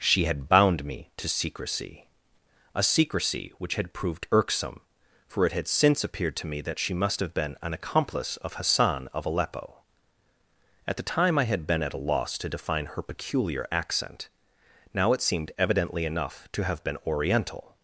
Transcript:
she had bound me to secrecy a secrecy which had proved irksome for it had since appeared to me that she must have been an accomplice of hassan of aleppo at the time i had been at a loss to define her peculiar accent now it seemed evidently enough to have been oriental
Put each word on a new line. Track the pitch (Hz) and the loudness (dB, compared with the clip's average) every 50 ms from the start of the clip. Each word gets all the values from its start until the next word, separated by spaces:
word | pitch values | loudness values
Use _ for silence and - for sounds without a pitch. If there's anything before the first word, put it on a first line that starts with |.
| - | 2
she | - - 98 82 | 2 2 4 2
had | 80 80 71 67 - | 0 0 -4 4 8
bound | 92 95 101 95 90 73 71 | 8 10 10 8 4 2 -2
me | 71 65 - - _ _ | -6 -8 -8 -10 _ _
to | - - - | -8 -4 -4
secrecy | - - - 80 - - 65 - - - 55 50 50 - - _ _ _ _ _ _ _ _ _ _ _ _ _ _ | -2 -2 -2 -4 -6 -6 -6 -6 -6 -6 -6 -8 -12 -20 -20 _ _ _ _ _ _ _ _ _ _ _ _ _ _
a | - | 0
secrecy | 98 - - - 160 - - 90 - - - - - 90 - _ | 0 4 4 4 2 4 2 -2 0 0 -4 -4 -8 -12 -10 _
which | 90 87 - | -6 -4 -4
had | - 95 85 | -4 -4 -6
proved | _ - - 90 82 - - - | _ -4 -2 -2 -2 -4 -2 4
irksome | - 107 - - - - - 64 - - _ _ _ _ _ _ _ _ _ _ | 4 4 4 4 -2 -4 -4 -6 -8 -12 _ _ _ _ _ _ _ _ _ _
for | - 101 90 | 0 2 2
it | 82 | 2
had | - 92 82 - | 2 0 -2 0
since | - - - 147 147 - - | 2 6 6 6 6 4 0
appeared | - - - 92 80 78 - | -6 -4 -2 -2 -2 -2 -4
to | - | -6
me | 78 73 73 | -4 -6 -4
that | 73 82 78 - | -4 -6 -6 -4
she | - - 92 | -4 -2 0
must | 87 98 101 - - | 0 0 0 0 -2
have | 98 85 - | -2 -2 -2
been | - 76 73 71 - | -2 -2 -2 -6 -6
an | - 82 82 | -6 -6 -6
accomplice | - - - - 160 147 - - 71 - - - - | -6 -8 0 0 0 0 2 -4 -6 -4 -4 -8 -6
of | - 90 - | -8 -8 -6
hassan | - - - - - 120 98 78 67 65 - | -4 -2 0 2 4 4 2 2 -2 -6 -6
of | - 78 80 | -6 -4 -2
aleppo | 78 80 87 82 - - - - - - - _ _ _ _ _ _ _ _ _ _ _ _ _ _ _ _ _ _ _ _ _ - | 0 0 0 0 -2 -4 -12 -12 -12 -18 -20 _ _ _ _ _ _ _ _ _ _ _ _ _ _ _ _ _ _ _ _ _ -6
at | 101 | -6
the | - | -4
time | - - - 160 175 180 160 147 | -4 -4 0 2 2 4 4 2
i | 127 | 2
had | 110 110 87 78 | 2 0 -2 2
been | 85 85 80 | 0 0 2
at | 78 71 | 2 -2
a | 76 69 | -2 -4
loss | 69 73 73 67 60 - - - | 0 2 2 2 0 -2 -6 -6
to | - 80 | -4 -4
define | - 82 - - 78 76 76 | -4 -4 -2 -2 -2 -2 -2
her | - - - | -4 -6 -8
peculiar | - - - - - - - 135 110 85 73 65 60 - | -8 -8 -10 -10 -8 -2 0 0 0 0 -2 -2 -4 -2
accent | 85 85 85 - - - - - - - - - _ _ _ _ _ _ _ _ - - _ - - | -2 -4 -2 -2 -4 -4 -4 -6 -12 -14 -16 -16 _ _ _ _ _ _ _ _ -20 -20 _ -6 0
now | 98 92 107 | 0 2 2
it | 127 - | 2 2
seemed | - - 98 82 78 - - - | 0 -2 0 -2 -4 -6 -2 -2
evidently | 92 95 101 92 87 - - 85 82 | 0 2 2 2 0 0 -2 -2 -2
enough | 78 80 85 73 67 - - - - - | 0 -2 -2 -4 -4 -8 -14 -18 -8 -4
to | - 92 | -2 -2
have | 95 87 80 | -2 -2 -2
been | _ 76 71 - - | _ -6 -6 -4 -2
oriental | 82 78 73 76 85 107 120 - - - - - - _ _ | -2 0 0 2 2 2 2 0 -2 -8 -12 -14 -16 _ _